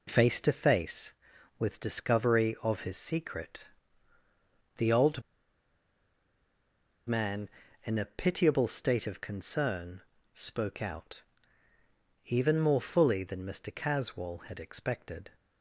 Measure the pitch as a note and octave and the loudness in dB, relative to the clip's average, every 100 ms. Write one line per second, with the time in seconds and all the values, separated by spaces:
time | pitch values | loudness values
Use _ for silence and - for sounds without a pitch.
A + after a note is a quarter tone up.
0 | - - A#2+ - - - D3+ G#2 D#2+ - | 2 4 4 4 0 4 4 4 0 -8
1 | - _ _ - - _ A2 - G#2 - | -10 _ _ -20 -20 _ -4 -2 -4 -4
2 | - A#2 A#2+ A2+ A2+ A2+ A2+ G#2+ G#2 - | 2 2 4 4 4 0 -2 -2 -4 -6
3 | - E3 - E2+ E2+ - - _ _ _ | -4 -4 -4 -10 -10 -16 -20 _ _ _
4 | _ _ _ _ _ _ _ - A2+ A2+ | _ _ _ _ _ _ _ -2 2 4
5 | D3 D3+ - _ _ _ _ _ _ _ | 4 2 -14 _ _ _ _ _ _ _
6 | _ _ _ _ _ _ _ _ _ _ | _ _ _ _ _ _ _ _ _ _
7 | - A2+ G#2+ G2+ G#2 - - _ - A2 | -4 -2 -2 -4 -8 -16 -20 _ -4 -2
8 | G2+ - F3+ F3 E3 C#3+ A#2+ - - B2 | -4 -2 -2 4 2 4 0 0 0 0
9 | - F#2+ - G2+ - - C#3 F#2 F2 F#2+ | -2 -8 -8 -8 -6 -2 -2 -4 -8 -14
10 | _ _ _ - - - G#2 - G#2 D#2+ | _ _ _ -10 -6 -4 -4 -4 -8 -8
11 | _ - _ _ _ _ _ _ _ _ | _ -20 _ _ _ _ _ _ _ _
12 | _ _ - B2 C3 D#3+ D#3 C3+ - F3 | _ _ -4 0 2 2 4 2 2 4
13 | D3 F#2+ F#2+ F#2 F#2 - - - D3+ C#3+ | 4 4 -2 -6 -6 -8 -10 -8 -4 -2
14 | B2 - F2 F2 - A2 - - A#2+ B2 | -4 -6 -8 -8 -12 -14 -12 -8 -6 -6
15 | - E2 F2+ _ _ _ | -8 -12 -14 _ _ _